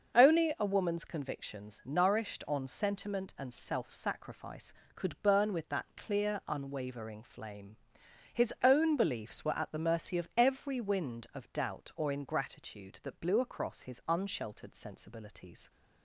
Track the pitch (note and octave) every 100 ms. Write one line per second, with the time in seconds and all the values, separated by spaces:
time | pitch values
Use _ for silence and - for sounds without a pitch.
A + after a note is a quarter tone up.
0 | _ A#3 C4+ E4 E4 - G#3 G3 F3+ E3+
1 | - D#3 C3+ - - G2+ G#2 - B2+ D#3+
2 | F#3 G#3+ G#3+ - - C#3+ C3 - G3+ G3+
3 | G#3 G3 F#3+ - B2+ - - C#3 - -
4 | - - - - A2 A2+ - - - -
5 | F3+ - G3+ G3+ G#3+ F3+ - C#3 - -
6 | - G#3 G#3 G#3 - D3 C#3 C#3 B2+ A#2+
7 | A2 G#2+ A2 - A2 G#2 G2 A2 _ -
8 | - - - - A#3+ - B3+ C#4+ D#4+ D4
9 | E3 A#2 G#2+ - - - D#3 D#3 E3 E3
10 | - F3 E3 - B3+ C4 - C4 G3+ G3
11 | D3 A#2 A2+ C#3 - - B2 G2 - -
12 | D3 C#3 C#3 D3+ B2+ - - G#2 G2 -
13 | C#3 - E3+ G#3+ B3+ - A2 - - B2
14 | - E3+ G3 - A2 G#2+ G#2 - G#2+ G2
15 | - A2 G#2 - F2+ G#2+ - _ _ _